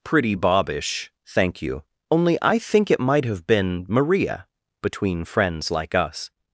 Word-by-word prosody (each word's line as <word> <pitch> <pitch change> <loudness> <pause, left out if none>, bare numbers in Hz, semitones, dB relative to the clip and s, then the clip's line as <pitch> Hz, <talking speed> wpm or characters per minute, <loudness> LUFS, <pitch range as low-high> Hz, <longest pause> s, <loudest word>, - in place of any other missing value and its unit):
"Pretty 135 -10 +2
bobbish, 100 - 0 0.2
thank 90 -2 0
you. 65 +3 -6 0.3
Only 165 +1 +3
I 225 - +4
think 210 -3 +2
it - - +4
might 140 +4 +2
have 100 -8 -5
been 90 -5 +1
Maria 140 - +1 0.4
between 90 -5 -3
friends 85 -5 -1
like - - -4
us." - - -1
110 Hz, 145 wpm, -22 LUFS, -, 0.4 s, I